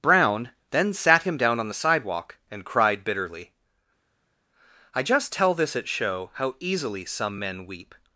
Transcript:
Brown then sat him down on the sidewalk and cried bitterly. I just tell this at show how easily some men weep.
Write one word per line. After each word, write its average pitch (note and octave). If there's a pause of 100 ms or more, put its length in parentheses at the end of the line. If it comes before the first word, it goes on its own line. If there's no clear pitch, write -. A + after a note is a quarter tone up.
Brown B2 (220)
then F#3+
sat E3
him F3
down A#2+
on G#2+
the G#2
sidewalk A2+ (120)
and G2+
cried G#2+
bitterly. F2+ (1400)
I C3
just A#3+
tell F#3
this D#3+
at B2
show F#2+
how C3
easily D3
some G2+
men F#2+
weep. F2+ (200)